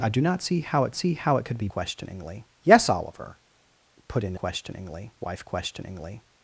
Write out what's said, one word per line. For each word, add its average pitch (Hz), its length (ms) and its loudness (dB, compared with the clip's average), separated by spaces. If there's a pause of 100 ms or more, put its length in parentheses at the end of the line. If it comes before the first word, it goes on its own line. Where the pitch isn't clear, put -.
I 113 80 2
do 113 100 2
not 180 220 2
see 175 200 0
how 147 220 2
it 120 120 -2
see 175 200 0
how 143 220 2
it 123 100 -2
could 120 120 -4
be 113 120 -2
questioningly..." 95 760 -8 (140)
"Yes, 220 260 8
Oliver?" - 520 -4 (680)
put 117 160 -2
in 92 140 -4
questioningly 90 840 -8
wife, - 240 -8
questioningly. 87 760 -8 (200)